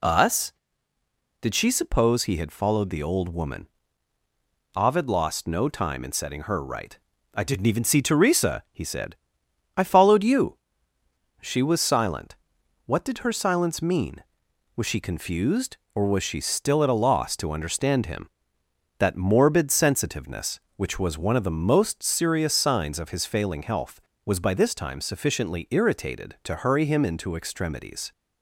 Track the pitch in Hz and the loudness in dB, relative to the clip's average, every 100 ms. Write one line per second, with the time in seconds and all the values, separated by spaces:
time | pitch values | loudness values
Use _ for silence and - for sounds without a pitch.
0 | - 85 202 - - _ _ _ _ _ | 4 4 4 2 -4 _ _ _ _ _
1 | _ _ _ _ 117 - 226 - 339 - | _ _ _ _ -2 2 0 0 0 4
2 | 117 120 - 85 80 - 101 107 98 80 | 4 4 0 -2 -4 -2 0 2 0 -2
3 | 73 95 87 85 76 50 - _ _ _ | -2 -2 -2 -4 -4 -6 -12 _ _ _
4 | _ _ _ _ _ _ _ - 110 160 | _ _ _ _ _ _ _ 0 2 2
5 | 139 90 80 - - 85 139 - 85 64 | 0 0 0 -4 -4 -2 -2 -2 -4 -4
6 | 64 - 71 71 82 92 67 60 - - | -6 -6 -6 -8 -4 -4 -4 -10 -12 -20
7 | _ _ _ 107 101 131 110 110 117 147 | _ _ _ -6 -4 0 2 2 2 2
8 | - 151 226 349 92 55 _ - 78 62 | 4 4 6 4 2 -2 _ -12 -8 -6
9 | 52 - _ _ _ _ _ - 190 185 | -8 -12 _ _ _ _ _ -4 6 8
10 | 196 208 214 269 - - _ _ _ _ | 8 6 4 2 0 -4 _ _ _ _
11 | _ _ _ _ - 127 139 165 - 123 | _ _ _ _ -4 0 0 0 2 2
12 | 107 73 - - _ _ _ _ - 147 | 2 -4 -10 -20 _ _ _ _ -2 -2
13 | - 240 240 220 196 180 175 - 165 180 | -2 -4 -4 -2 0 2 0 -2 0 0
14 | 80 - - _ _ _ _ - 113 113 | -2 -8 -20 _ _ _ _ -6 -4 -4
15 | - 85 - 85 110 220 254 - _ 107 | -4 -6 -4 -2 0 0 -4 -12 _ -2
16 | 101 98 - 73 - - - 147 143 113 | 2 0 -2 -6 -4 -2 0 2 2 2
17 | 120 95 - - 82 78 82 - 135 135 | 2 2 -2 -6 -4 -4 -4 -2 0 0
18 | 90 50 - _ _ _ _ _ _ _ | -2 -8 -12 _ _ _ _ _ _ _
19 | 95 - 92 113 143 160 147 - 151 135 | 0 0 2 6 6 4 2 2 4 2
20 | - - 65 52 - - _ - 98 - | -4 -8 -10 -10 -10 -12 _ -6 -4 -2
21 | 90 78 92 123 95 80 90 160 220 - | -4 -2 0 0 0 -2 4 4 2 -4
22 | - - 170 160 156 - 147 120 76 73 | -4 0 0 0 0 0 2 0 -2 -6
23 | 80 90 - 107 101 76 90 101 - - | -6 -6 -4 -2 -2 -4 -4 -6 -6 -14
24 | _ _ - 95 95 95 233 - 73 69 | _ _ -4 0 0 2 0 0 -8 -8
25 | - 98 147 - 98 85 - 156 226 - | -10 -4 -4 -2 -4 -6 -4 -2 0 -2
26 | 69 60 50 - - - 127 139 151 151 | -8 -10 -14 -14 -10 -4 0 0 2 2
27 | 120 82 98 82 - - 87 69 - - | 0 -2 -6 -6 -8 -6 -6 -6 -12 -12
28 | - _ _ _ | -12 _ _ _